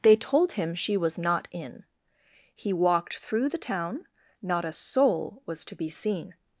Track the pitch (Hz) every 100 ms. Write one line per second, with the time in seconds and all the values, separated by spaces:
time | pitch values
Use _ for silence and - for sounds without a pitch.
0 | 220 214 - 285 349 - 165 170 - 202
1 | 165 165 170 175 - 180 135 - _ _
2 | _ _ _ - _ _ 208 180 175 170
3 | - - - 220 269 320 - 190 170 254
4 | - _ _ _ 180 175 165 - - 262
5 | 269 165 - 214 - 160 - - 156 -
6 | 214 185 101 - _ _